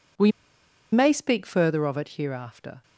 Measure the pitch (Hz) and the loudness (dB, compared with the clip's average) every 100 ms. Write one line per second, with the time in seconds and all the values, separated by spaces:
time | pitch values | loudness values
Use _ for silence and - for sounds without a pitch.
0 | _ - 208 - _ _ _ _ _ 226 | _ 2 2 2 _ _ _ _ _ 2
1 | 277 294 - 233 - 190 165 156 147 139 | 2 2 0 -2 -2 0 2 0 -2 -4
2 | 147 - 143 131 120 - - 131 _ | -8 -8 -8 -8 -12 -16 -18 -18 _